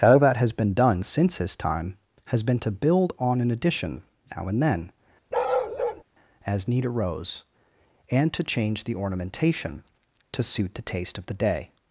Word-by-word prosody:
All 125 +3 +10
that 140 -3 +6
has 120 -2 +3
been 110 -3 0
done 120 -5 +4
since 165 - +5
his 90 - +1
time 80 +5 -3 0.3
has 120 -3 +1
been 125 +3 +2
to 110 - -2
build 170 - +3
on 125 0 +2
an 120 0 +2
addition 115 - -1 0.3
now - - -7
and 105 +7 0
then, 155 0 +1 1.5
as 100 +1 -2
need 125 +1 +1
arose, 110 -9 -3 0.7
and 145 +6 +3
to 175 - -1
change 110 -7 -1
the 115 - -4
ornamentation 100 - -2 0.5
to - - -1
suit 100 -2 -1
the - - -10
taste 90 -1 -3
of - - -13
the - - -6
day. - - -1
115 Hz, 165 wpm, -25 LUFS, 95-130 Hz, 1.5 s, All